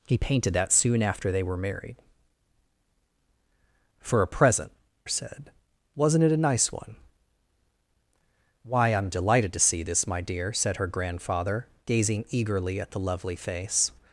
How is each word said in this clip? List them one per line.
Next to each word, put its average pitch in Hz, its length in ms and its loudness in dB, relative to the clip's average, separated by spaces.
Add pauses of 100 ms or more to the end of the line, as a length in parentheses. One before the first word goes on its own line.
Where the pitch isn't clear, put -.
"He 127 120 2
painted 117 360 0
that 92 180 0
soon 117 300 4
after 101 300 -2
they 95 120 -2
were 90 140 -4
married. 98 400 -8 (2000)
For 117 220 2
a 90 60 2
present, - 440 2 (360)
said. - 440 -8 (440)
Wasn't 156 280 4
it 156 80 6
a 156 60 4
nice 143 340 2
one?" - 240 -14 (1700)
"Why, 117 260 2
I'm 101 200 2
delighted 101 440 2
to 78 60 -4
see 82 240 2
this, 85 220 -2
my 90 160 -4
dear," 90 300 -4
said - 260 -2
her 95 100 -2
grandfather, 90 800 -4 (180)
gazing 110 440 0
eagerly 98 500 -2
at 98 120 -8
the 101 80 -6
lovely 92 360 -4
face. - 560 -4 (200)